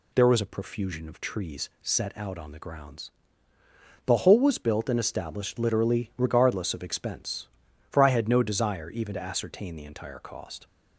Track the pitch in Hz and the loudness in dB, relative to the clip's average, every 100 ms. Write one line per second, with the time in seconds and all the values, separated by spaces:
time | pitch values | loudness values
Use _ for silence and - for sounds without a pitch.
0 | _ - 123 120 101 - - - 98 80 | _ 4 6 4 0 -8 -10 -4 -4 -4
1 | 80 - - 110 87 71 - _ - - | -10 -10 -8 -6 -6 -8 -12 _ -4 -2
2 | 101 - 104 87 76 76 82 80 73 76 | -4 -6 -8 -8 -10 -10 -10 -10 -12 -16
3 | - _ _ _ _ _ _ _ - _ | -18 _ _ _ _ _ _ _ -20 _
4 | - 120 185 233 277 - 117 107 - 120 | 2 4 8 8 6 2 0 0 0 0
5 | 113 107 82 92 101 - 117 110 113 120 | 0 -4 -4 -6 -8 -2 0 2 2 0
6 | 117 - 123 120 127 101 87 90 90 - | -2 -2 2 4 4 2 -6 -6 -8 -8
7 | 110 95 - - - _ _ _ _ 143 | -8 -8 -10 -14 -14 _ _ _ _ 4
8 | 135 123 107 123 110 101 110 92 80 117 | 4 4 4 2 2 0 -2 -2 -8 -6
9 | 104 98 90 - 87 - 95 80 73 78 | -6 -6 -6 -6 -8 -8 -8 -8 -12 -12
10 | 73 67 - 67 - - - _ _ | -12 -12 -14 -14 -14 -16 -18 _ _